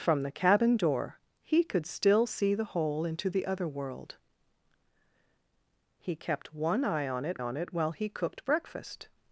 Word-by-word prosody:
From 155 -5 +2
the 140 - -4
cabin 205 +9 +5
door, 155 - -1 0.2
he 325 +2 +4
could 180 - -2
still 200 +6 +4
see 200 -3 0
the 220 0 -4
hole 155 -1 -1
into 165 +3 -2
the 190 0 -1
other 190 -2 -2
world. 140 -3 -8 1.8
He 175 - -4
kept 155 -1 -5
one 165 - +1
eye 150 - 0
on 125 0 -3
it 170 -1 -4
on 120 0 -4
it 170 +5 -5
while 160 -3 0
he 215 +6 -4
cooked 175 -5 -5
breakfast. 310 +5 -3
170 Hz, 170 wpm, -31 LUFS, 150-200 Hz, 1.8 s, cabin